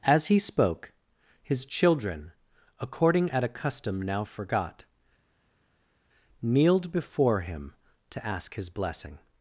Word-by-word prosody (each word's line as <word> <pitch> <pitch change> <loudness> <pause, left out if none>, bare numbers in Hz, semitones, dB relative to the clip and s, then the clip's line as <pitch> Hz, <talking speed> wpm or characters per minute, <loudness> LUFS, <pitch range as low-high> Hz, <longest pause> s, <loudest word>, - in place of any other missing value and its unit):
As 150 +3 +5
he 205 0 +6
spoke, 95 - 0 0.5
his 130 -2 -1
children, 105 - +1 0.5
according 170 +6 +2
at 130 -1 0
a 120 - 0
custom 110 -7 -4
now 100 +2 -3
forgot, 105 -2 -5 1.6
kneeled 165 +9 +4
before 140 - +1
him 80 -6 -11 0.4
to - - -10
ask - - -5
his 95 - -7
blessing. 90 - -6
130 Hz, 115 wpm, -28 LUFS, -, 1.6 s, he